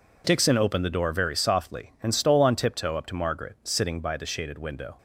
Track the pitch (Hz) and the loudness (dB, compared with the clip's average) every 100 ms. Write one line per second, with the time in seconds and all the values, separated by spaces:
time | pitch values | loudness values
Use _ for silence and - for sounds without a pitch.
0 | _ _ - 170 - 117 107 92 90 85 | _ _ 0 2 4 4 4 2 0 0
1 | 85 85 85 71 - 95 - 65 - _ | 0 0 -2 0 2 0 0 -12 -14 _
2 | 113 113 156 147 135 117 120 - 85 80 | -2 0 4 6 6 4 -2 -2 -4 -4
3 | - 87 82 80 - - - - 92 82 | -6 -4 -2 -4 -8 -12 -6 -2 -2 -2
4 | 82 76 76 - 78 73 78 67 64 - | -4 -6 -6 -6 -8 -8 -8 -8 -12 -12